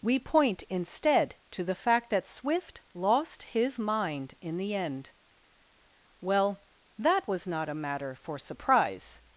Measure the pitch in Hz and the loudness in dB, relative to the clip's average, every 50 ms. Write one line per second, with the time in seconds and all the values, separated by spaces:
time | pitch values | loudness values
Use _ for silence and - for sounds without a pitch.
0 | - 220 254 262 - - - 311 294 247 185 - - _ 190 185 175 - - - | 2 2 0 0 0 4 4 6 6 6 2 -2 -6 _ -4 -4 -4 -4 -8 0
1 | - 302 294 226 151 - - _ _ _ - - 175 175 185 - - 240 233 233 | 2 4 6 6 4 2 -4 _ _ _ -6 -4 -2 -4 -4 -2 2 2 2 2
2 | 233 - 220 190 - - - - - 277 311 359 - - - - _ _ _ 180 | 2 0 -2 -2 -2 -4 -16 -6 -2 0 0 0 -2 -6 -20 -20 _ _ _ -2
3 | 175 196 220 269 320 - - - - - - 226 233 269 262 - 214 214 214 220 | 2 4 4 4 2 -2 -10 -16 -18 -4 0 0 0 0 -2 -4 -4 -2 -2 0
4 | 202 165 151 139 135 131 - _ - 165 165 180 190 208 208 196 180 151 135 135 | -2 -2 -4 -6 -8 -10 -12 _ -8 -6 -4 -4 -4 -4 -2 -2 -2 -2 -4 -6
5 | 135 - _ _ _ _ _ _ _ _ _ _ _ _ _ _ _ _ _ _ | -10 -14 _ _ _ _ _ _ _ _ _ _ _ _ _ _ _ _ _ _
6 | _ _ _ _ 185 185 196 202 196 202 202 196 _ _ _ _ _ _ _ - | _ _ _ _ -2 0 2 2 2 2 0 -6 _ _ _ _ _ _ _ 0
7 | 214 311 370 392 - - 190 175 - 185 170 160 156 147 147 156 151 143 143 139 | 2 2 2 2 2 0 -4 -2 -2 -4 -4 -2 -2 -4 -4 -4 -4 -4 -4 -4
8 | 139 135 131 - - - 151 139 - - 139 - - - 269 233 160 107 95 90 | -6 -8 -8 -10 -10 -8 -8 -8 -8 -12 -12 -6 2 4 4 4 4 2 -2 -8
9 | - - - - - _ _ | -12 -16 -18 -18 -20 _ _